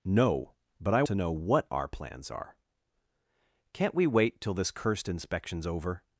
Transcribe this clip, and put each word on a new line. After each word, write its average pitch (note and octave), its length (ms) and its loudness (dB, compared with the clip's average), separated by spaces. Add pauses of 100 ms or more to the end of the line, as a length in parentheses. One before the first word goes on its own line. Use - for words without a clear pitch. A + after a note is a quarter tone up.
"No; F#2+ 500 2 (260)
but G2+ 140 0
I B2+ 140 4
to G#2+ 80 0
know F2 160 0
what F2 400 0
our C#2 160 -2
plans - 420 -12
are." - 280 -10 (1160)
"Can't - 220 -2
we F3+ 100 4
wait A2+ 360 4
till G#2 120 -2
this F#2 180 0
cursed - 380 -4
inspection's E2+ 560 -6
over?" E2+ 380 -4 (160)